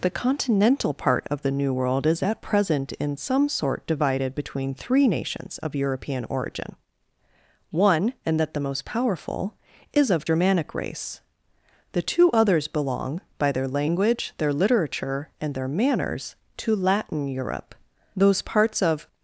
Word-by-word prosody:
The 180 - +2
continental 235 - +2
part 130 -3 +1
of 145 0 -4
the 135 - +1
New 140 -1 0
World 130 +3 0
is 165 +1 +2
at 215 +3 -1
present 165 -10 0
in 145 -1 -3
some 270 - +1
sort 140 - -2
divided 135 -4 0
between 135 -1 -4
three 260 - +3
nations 185 - -3
of 155 -2 -6
European 135 -2 -2
origin; - - -5 1.0
one 190 +5 +3
(and 160 -1 +1
that 155 -1 0
the 150 - -2
most 140 -1 -3
powerful) 215 - -2 0.4
is 290 -6 +4
of 165 -5 +1
Germanic 170 0 +2
race: - - -6 0.7
the - - 0
two 350 0 +5
others 195 -10 +4
belong 145 +2 -3 0.2
by 145 -1 +2
their 130 0 -2
language, 170 - +1
their 150 -2 +1
literature, 155 - 0
and 150 -2 -3
their 130 0 -4
manners 225 - -1 0.2
to 220 -2 0
Latin 185 -7 0
Europe. 130 -1 -6 0.4
Those 195 0 +5
parts 215 -1 +2
of 160 -2 +1
155 Hz, 150 wpm, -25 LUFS, 140-205 Hz, 1.0 s, two